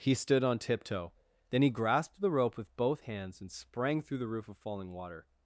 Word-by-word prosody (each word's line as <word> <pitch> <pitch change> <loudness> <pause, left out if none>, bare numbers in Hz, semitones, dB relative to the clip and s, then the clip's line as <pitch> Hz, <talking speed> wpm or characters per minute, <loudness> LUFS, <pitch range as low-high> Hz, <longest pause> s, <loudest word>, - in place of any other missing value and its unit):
He 135 -1 +4
stood 130 +2 +4
on 125 -2 +3
tiptoe. 105 -6 -3 0.4
Then 125 +1 +4
he 140 - +8
grasped 140 - +1
the 200 -2 +3
rope 125 -6 +2
with 115 -3 -11
both 145 +5 +1
hands 100 -6 -9
and 95 -2 -14
sprang 140 +6 -2
through 140 -2 -5
the 125 -2 -4
roof 110 -1 -6
of 100 - -16
falling 95 -4 -8
water. 90 -4 -12
115 Hz, 220 wpm, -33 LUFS, 100-135 Hz, 0.4 s, he